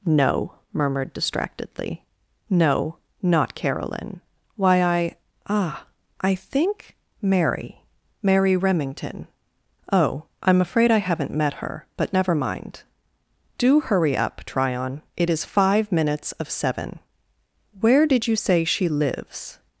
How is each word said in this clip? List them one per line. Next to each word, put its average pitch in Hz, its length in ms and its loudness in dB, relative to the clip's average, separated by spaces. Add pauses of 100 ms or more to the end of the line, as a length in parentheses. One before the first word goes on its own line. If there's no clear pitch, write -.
"No," 151 520 2 (180)
murmured 139 400 -2
distractedly; - 880 -8 (460)
"no, 165 480 2 (240)
not 170 320 0
Carolyn. - 680 -6 (340)
Why, 185 260 4
I 175 360 0 (300)
ah 196 380 -4 (360)
I 190 120 2
think - 640 -2 (260)
Mary 185 640 0 (400)
Mary 190 340 4
Remington." 160 680 -2 (640)
"Oh, 160 320 2 (180)
I'm 185 180 4
afraid 226 300 2
I 226 80 4
haven't 175 340 -2
met 151 240 0
her, - 300 -10 (120)
but - 160 -2
never 185 200 2
mind. 127 500 -4 (760)
Do 277 220 4
hurry 165 360 0
up, - 260 -2
Tryon. 131 600 -4 (120)
It 170 140 0
is 160 160 -2
five 202 460 2
minutes 156 420 0
of - 160 -8
seven. - 500 -4 (800)
Where 262 280 4
did 254 200 2
you 220 80 2
say 175 280 2
she 170 260 -2
lives?" - 680 -4 (220)